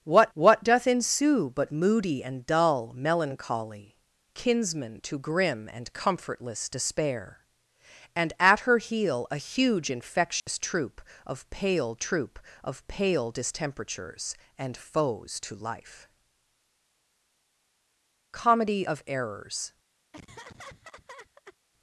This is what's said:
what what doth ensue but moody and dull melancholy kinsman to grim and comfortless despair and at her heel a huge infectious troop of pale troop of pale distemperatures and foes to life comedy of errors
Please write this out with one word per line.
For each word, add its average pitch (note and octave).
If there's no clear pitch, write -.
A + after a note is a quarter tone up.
what F#3
what F#3+
doth A#3
ensue B3
but C#3+
moody F3+
and B2+
dull D3+
melancholy B2
kinsman E3
to -
grim D3+
and A#2+
comfortless -
despair B2+
and E3
at F#3+
her A#3+
heel G3
a D3
huge G#3+
infectious -
troop -
of -
pale D#3+
troop -
of -
pale E3
distemperatures -
and C3
foes -
to -
life G#2+
comedy G#3+
of D#3
errors A#2